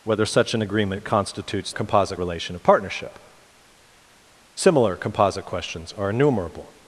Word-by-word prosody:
whether 110 0 +1
such 105 - +2
an 115 - 0
agreement 105 -1 -2
constitutes 100 -3 -2
composite 100 -3 0
relation 90 0 -6
of 90 - -14
partnership). - - +2 1.4
Similar - - +4
composite - - 0
questions 85 0 -8
are 100 -1 -2
innumerable. 115 - 0
100 Hz, 120 wpm, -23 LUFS, 90-110 Hz, 1.4 s, Similar